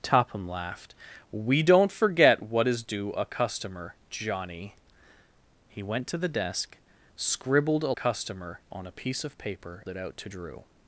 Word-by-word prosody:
Topham 120 -7 +2
laughed. 90 0 -9 0.4
"We 125 +8 +2
don't 185 +3 +8
forget 195 -4 +6
what 115 +2 +1
is 120 -2 0
due 105 -2 -5
a - - -3
customer, 90 -3 -5
Johnny." 95 +1 -7 0.9
He 100 - -12
went 115 +5 -4
to 170 - -4
the 180 +2 -1
desk, 160 - -4 0.4
scribbled 145 +3 +1
a 145 - 0
customer 100 -8 -4
on 95 -2 -11
a - - -14
piece 130 - -5
of 150 -1 -10
paper, 95 -1 -10
it 95 0 -9
out 95 - -9
to 105 - -11
Drew. 90 -4 -13
110 Hz, 155 wpm, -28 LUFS, 95-140 Hz, 0.9 s, don't